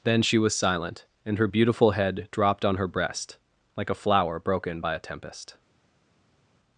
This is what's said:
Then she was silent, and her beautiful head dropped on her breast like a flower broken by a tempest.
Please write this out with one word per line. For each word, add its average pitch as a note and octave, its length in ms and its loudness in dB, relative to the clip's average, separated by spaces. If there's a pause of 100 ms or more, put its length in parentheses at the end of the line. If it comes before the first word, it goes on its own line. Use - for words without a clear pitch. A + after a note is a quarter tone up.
Then A#2 200 4
she A2+ 160 2
was G#2+ 160 2
silent, F2 500 -2 (200)
and G#2+ 120 -4
her A2 100 2
beautiful A2 460 4
head F#2+ 380 -2
dropped G2+ 340 0
on G2 120 2
her F#2+ 120 -2
breast - 480 -6 (400)
like G2+ 140 -6
a G2 60 -2
flower F2+ 440 0
broken F2 420 -4
by E2 140 -2
a D#2 60 -6
tempest. - 560 -14 (1200)